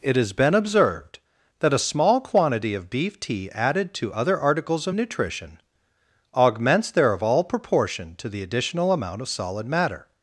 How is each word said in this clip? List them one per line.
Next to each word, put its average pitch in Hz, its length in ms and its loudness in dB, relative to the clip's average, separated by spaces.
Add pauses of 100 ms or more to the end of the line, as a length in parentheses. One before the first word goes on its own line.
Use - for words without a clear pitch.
It 131 140 0
has 110 180 2
been 147 220 2
observed 202 640 2 (400)
that 147 140 2
a 127 60 2
small 160 420 2
quantity 120 520 2
of 92 160 -6
beef 165 300 -4
tea 95 320 -6
added 151 440 -2
to 101 180 -4
other 143 260 0
articles 156 480 0
of - 80 -4
nutrition - 680 -6 (760)
augments 127 560 2
their 135 220 4
of 90 80 -4
all 123 220 2
proportion 120 720 -2
to - 120 -10
the 101 120 -6
additional 127 520 -2
amount 101 280 -4
of 127 80 -8
solid 104 380 -6
matter. 151 420 -2 (140)